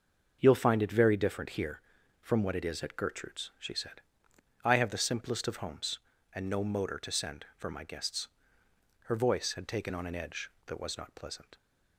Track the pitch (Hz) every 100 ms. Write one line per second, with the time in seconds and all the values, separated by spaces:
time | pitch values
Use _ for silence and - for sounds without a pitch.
0 | _ _ _ _ 131 123 123 110 104 104
1 | 113 104 101 - 85 - 80 71 _ _
2 | _ _ - 117 98 90 85 78 - -
3 | - - - - - _ - - - -
4 | _ _ _ _ _ _ 120 123 117 104
5 | - 120 - 113 - - 92 76 - -
6 | _ _ _ 98 95 101 104 101 98 -
7 | - - 78 76 - _ 87 78 76 73
8 | - - - _ _ _ _ _ _ _
9 | - 113 123 92 - - 95 107 - 90
10 | 87 85 85 - - _ - 82 80 -
11 | 78 - 73 - - - _ _ _